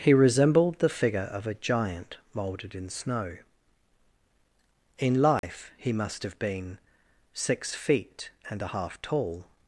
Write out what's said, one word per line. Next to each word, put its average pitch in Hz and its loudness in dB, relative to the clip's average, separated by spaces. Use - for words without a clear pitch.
He 143 8
resembled 143 6
the 160 4
figure 101 0
of 101 -8
a 107 -4
giant 101 -2
moulded 95 -8
in 92 -10
snow. 101 -6
In 131 2
life 135 0
he 123 -4
must 107 -4
have 98 -8
been 95 -6
six - -4
feet - -2
and 101 -8
a 90 -6
half 90 -6
tall. 95 -4